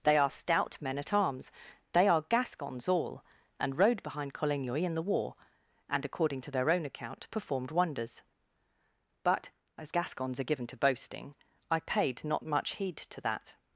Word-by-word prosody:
"They 150 Hz, 0 st, +7 dB
are 140 Hz, -1 st, +6 dB
stout 165 Hz, +4 st, +1 dB
men 135 Hz, -1 st, -2 dB
at 145 Hz, +8 st, -5 dB
arms. 185 Hz, -11 st, +2 dB, 0.4 s
They 180 Hz, +3 st, +7 dB
are 165 Hz, -5 st, +6 dB
Gascons 155 Hz, -, -1 dB
all, 180 Hz, -3 st, +1 dB, 0.4 s
and 135 Hz, -, -1 dB
rode 210 Hz, +4 st, +5 dB
behind 145 Hz, -2 st, -5 dB
Coligny 145 Hz, 0 st, 0 dB
in 175 Hz, -2 st, 0 dB
the 160 Hz, -, 0 dB
war, 200 Hz, +5 st, 0 dB, 0.5 s
and -, -, +1 dB
according 150 Hz, -6 st, 0 dB
to 140 Hz, -, -5 dB
their 130 Hz, +3 st, +2 dB
own 170 Hz, -2 st, +4 dB
account 140 Hz, -, -9 dB
performed 135 Hz, -, -3 dB
wonders; 150 Hz, -9 st, 0 dB, 1.0 s
but -, -, +2 dB, 0.3 s
as 155 Hz, 0 st, -10 dB
Gascons 130 Hz, -7 st, -1 dB
are 135 Hz, -, -1 dB
given 130 Hz, -6 st, -1 dB
to 125 Hz, -, -9 dB
boasting, 140 Hz, +1 st, 0 dB, 0.3 s
I 165 Hz, -, +3 dB
paid 125 Hz, -4 st, 0 dB
not 150 Hz, 0 st, -1 dB
much 150 Hz, -2 st, 0 dB
heed 190 Hz, -5 st, -4 dB
to -, -, -10 dB
that. -, -, -3 dB
150 Hz, 170 wpm, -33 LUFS, 135-175 Hz, 1.0 s, They